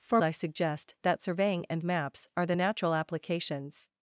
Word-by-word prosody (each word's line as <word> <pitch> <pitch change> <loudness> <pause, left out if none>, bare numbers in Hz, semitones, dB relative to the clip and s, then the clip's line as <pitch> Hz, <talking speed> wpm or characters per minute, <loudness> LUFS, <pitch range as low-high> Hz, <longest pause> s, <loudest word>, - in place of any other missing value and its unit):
For 230 -2 +4
I 160 - +3
suggest 160 -2 -3
that 180 -1 +3
surveying 190 -1 +1
and 165 0 -2
maps 170 -5 -2
are 175 - +3
the 175 0 +1
natural 180 -2 +2
applications. 160 -2 -3
170 Hz, 165 wpm, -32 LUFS, 160-180 Hz, -, For